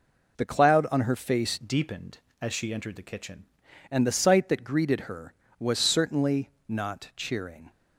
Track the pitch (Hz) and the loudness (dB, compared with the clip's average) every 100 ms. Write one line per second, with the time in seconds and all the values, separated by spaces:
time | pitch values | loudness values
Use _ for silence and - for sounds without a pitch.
0 | _ _ _ - 120 - 147 156 151 139 | _ _ _ -8 -6 4 6 6 4 0
1 | 117 123 - 123 113 - 107 135 156 92 | 0 -2 0 -2 0 -6 -4 -4 -2 -8
2 | 87 - _ _ 117 - 110 110 107 95 | -12 -18 _ _ -8 -6 -6 -6 -8 -14
3 | - 107 - 90 - _ _ - - 131 | -12 -12 -12 -18 -20 _ _ -20 -4 2
4 | 123 - 185 190 - 151 120 147 156 117 | 2 4 6 6 4 -4 0 -2 2 0
5 | - 87 80 _ _ _ 117 117 - - | -2 -12 -14 _ _ _ -2 0 2 2
6 | 165 147 143 139 135 _ - 110 101 98 | 2 0 0 0 -4 _ -6 -4 -4 -8
7 | - - - 113 90 80 82 _ _ | -14 -12 -6 -6 -6 -14 -20 _ _